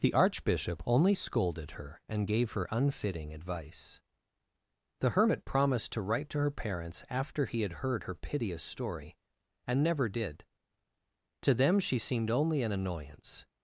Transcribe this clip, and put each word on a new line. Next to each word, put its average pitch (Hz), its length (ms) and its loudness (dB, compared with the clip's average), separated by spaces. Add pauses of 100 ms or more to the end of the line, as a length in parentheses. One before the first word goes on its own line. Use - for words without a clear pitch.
The 135 120 4
Archbishop 101 720 2
only 151 260 6
scolded 85 580 0
her - 380 -12
and 107 180 0
gave 113 260 0
her 95 180 -2
unfitting 98 640 0
advice. 82 640 -8 (1000)
The 127 100 2
hermit 202 340 2
promised 135 480 2
to 110 100 -2
write 117 280 -2
to - 80 -4
her 147 120 2
parents 87 600 -4
after 135 340 -2
he 113 180 -2
had 90 120 -2
heard 123 300 -2
her 92 100 -6
piteous 107 500 -4
story, 82 540 -6 (480)
and 131 180 4
never 151 240 2
did. 101 380 -4 (960)
To 135 120 4
them 151 260 4
she 135 180 0
seemed 113 320 0
only 147 320 2
an 110 100 0
annoyance. 87 720 -4 (200)